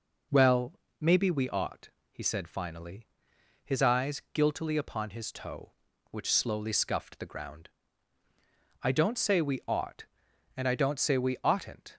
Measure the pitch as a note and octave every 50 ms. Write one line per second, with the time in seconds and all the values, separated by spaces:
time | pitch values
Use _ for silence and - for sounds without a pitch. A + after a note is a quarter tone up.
0 | _ _ _ _ _ _ C3+ C3+ C3 C3 B2+ B2 B2 C#3+ F3 _ _ _ _ _
1 | D3+ D#3+ F3+ F3+ G3 F#3 E3 C#3+ B2+ B2 - G2 F2 D2+ - - - - _ _
2 | _ _ _ - A2 - - G2+ E2+ - - G2 F2+ E2+ E2 E2+ E2+ E2+ F2+ A2
3 | - _ _ _ _ _ _ _ _ _ _ _ _ - C#3 B2+ C#3 B2 B2 B2+
4 | C3 C#3+ C#3+ - _ _ _ C#3+ D3 D3+ D3 - D#3+ D#3 D#3 D3+ C#3+ - - A2
5 | G#2+ G#2+ - A#2 A2 - - - - E2+ D#2+ D#2+ E2+ - _ _ _ _ _ _
6 | _ _ - G#2+ - - - - - B2 G#2+ G#2+ G#2+ A2 G#2 - - - G2+ E2+
7 | - - - _ - D#2+ - - D2+ D2 D2 D#2+ E2 - _ _ _ _ _ _
8 | _ _ _ _ _ _ _ _ _ _ _ _ _ _ _ _ - C3 C3 D3
9 | D#3 G#3 A#3+ - - - G3+ F3 D#3 C#3+ C3+ - _ - A2 F2 - - - -
10 | - _ _ _ _ _ _ _ _ _ _ - C3 C3 B2+ B2 C#3 C#3 D3 -
11 | - - C#3 C3 B2+ B2+ B2+ - - C#3 F3+ G3 - - - - _ - -